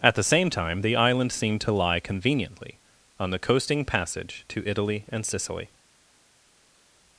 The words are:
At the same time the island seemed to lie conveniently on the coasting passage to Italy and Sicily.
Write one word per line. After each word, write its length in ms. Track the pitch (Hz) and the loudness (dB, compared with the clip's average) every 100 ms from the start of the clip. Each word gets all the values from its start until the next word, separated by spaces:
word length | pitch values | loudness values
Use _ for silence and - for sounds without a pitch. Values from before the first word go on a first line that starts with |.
At 120 | 123 | 6
the 80 | 110 | 4
same 260 | 101 156 185 | 4 4 4
time 320 | - 82 90 | 0 -2 0
the 140 | 110 | 0
island 360 | 120 120 127 127 | 4 4 4 0
seemed 300 | - 110 107 | 0 -2 0
to 100 | - | 0
lie 280 | 104 87 87 | 2 2 0
conveniently 800 | - 98 110 143 92 - - - _ _ _ - | -2 -2 0 0 -4 -10 -18 -18 _ _ _ -6
on 100 | 92 | -4
the 100 | 92 | -2
coasting 460 | - 131 - 147 | 0 0 2 -2
passage 600 | 135 107 85 - - - - | 0 -2 -2 -8 -10 -14 -8
to 200 | 110 101 | -6 -2
Italy 380 | 101 104 104 101 | 0 0 -2 -4
and 160 | 113 | -6
Sicily. 460 | 104 98 - 90 85 _ _ _ _ _ _ _ _ _ _ _ _ _ _ | -4 -4 -4 -8 -10 _ _ _ _ _ _ _ _ _ _ _ _ _ _